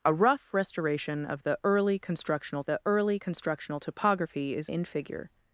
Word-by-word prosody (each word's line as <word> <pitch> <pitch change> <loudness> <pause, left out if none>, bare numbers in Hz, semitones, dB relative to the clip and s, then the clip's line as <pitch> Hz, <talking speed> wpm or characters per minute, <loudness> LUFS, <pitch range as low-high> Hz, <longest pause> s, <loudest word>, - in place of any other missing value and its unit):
A 155 +1 +5
rough 255 - +4
restoration 150 -6 -1
of 140 - -6
the 145 - 0
early 200 0 +4
constructional 150 -5 -3
the 150 - -1
early 205 0 +3
constructional 155 -5 -4
topography 165 - 0
is 155 +1 -5
in 170 +1 -3
figure. 150 -4 -7
165 Hz, 150 wpm, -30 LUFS, 150-200 Hz, -, A